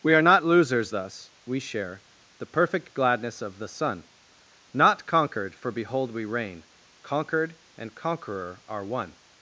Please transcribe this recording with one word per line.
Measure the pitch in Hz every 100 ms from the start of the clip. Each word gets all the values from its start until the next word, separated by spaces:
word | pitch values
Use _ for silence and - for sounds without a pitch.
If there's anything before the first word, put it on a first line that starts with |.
'We | -
are | 156
not | 165 185
losers | 165 175 139 123 104
thus; | 104 95 - - _
we | - 131
share | - 110 92 98 _ _ _ _
The | 120
perfect | 151 170 185 -
gladness | - 127 120 117 -
of | 107 95
the | 107
Son, | - 151 92 - _ _ _ _ _ _
Not | 127 175 202 -
conquered | 165 147 110 95 -
for, | 123
behold, | 107 104 131 131
we | 113
reign; | 107 120 107 87 - _ _ _
Conquered | - 143 151 160 160 165 _ -
and | 113 -
Conqueror | - 165 - 98 90 92 -
are | 107 98
one. | 123 90 76 _ _